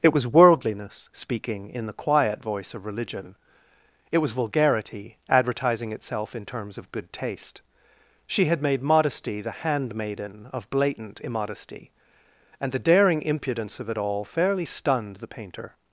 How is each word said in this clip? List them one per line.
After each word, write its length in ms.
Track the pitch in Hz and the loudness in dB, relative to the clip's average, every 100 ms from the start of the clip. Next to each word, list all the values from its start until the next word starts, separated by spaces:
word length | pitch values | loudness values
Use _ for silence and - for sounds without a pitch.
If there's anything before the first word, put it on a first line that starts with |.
It 100 | 165 | 6
was 140 | 147 120 | 4 4
worldliness 800 | 143 180 156 120 101 101 - - | 10 10 8 2 -4 -10 -14 -16
speaking 560 | - - 117 - 101 101 | -12 -6 -4 -4 -8 -6
in 120 | 123 | -6
the 80 | 110 | -6
quiet 480 | - - 147 117 - | -4 2 2 2 0
voice 320 | 113 101 95 | -4 -4 -6
of 120 | 110 | -10
religion. 500 | 101 104 117 104 95 95 _ _ _ _ _ _ _ | -8 -6 -6 -8 -12 -18 _ _ _ _ _ _ _
It 60 | 165 | 0
was 120 | 147 | 0
vulgarity 840 | 117 113 151 151 113 - 107 101 - - | -2 0 4 4 2 -2 -12 -12 -18 2
advertising 640 | 131 123 117 127 113 113 | 4 4 0 -2 -2 -4
itself 440 | 107 - 117 107 120 | -8 -6 -6 -4 -8
in 80 | |
terms 320 | 101 120 104 101 | -8 -8 -8 -12
of 140 | 98 | -8
good 180 | 113 95 | -8 -8
taste. 500 | - 127 95 - - _ _ _ _ _ _ | -8 -6 -6 -12 -18 _ _ _ _ _ _
She 200 | - - | -6 0
had 180 | 160 160 | 2 2
made 180 | 143 135 | 2 0
modesty 600 | 139 160 151 - 131 104 | 4 4 4 -2 -6 -4
the 100 | 104 | -6
handmaiden 960 | 101 165 147 127 110 107 101 101 104 110 | -4 -2 -2 -2 -4 -4 -4 -8 -10 -10
of 180 | 127 - | -10 -2
blatant 500 | 139 143 123 107 - | 0 0 -2 -10 -10
immodesty, 680 | 117 110 104 101 - - - _ _ _ _ _ _ - | -6 -4 -4 -6 -12 -16 -18 _ _ _ _ _ _ -6
and 120 | 139 | -4
the 60 | 131 | 0
daring 440 | 165 180 196 156 | 4 6 6 2
impudence 580 | 156 151 - 117 104 - | 0 -2 -2 -4 -6 -8
of 80 | 107 | -4
it 80 | 107 | -2
all 280 | 104 101 | -2 -2
fairly 420 | 104 160 185 196 | -4 0 0 0
stunned 540 | 175 - - 127 104 98 | -4 -2 0 0 -2 -12
the 100 | 113 | -12
painter. 460 | - 98 - 113 _ _ | -12 -12 -12 -14 _ _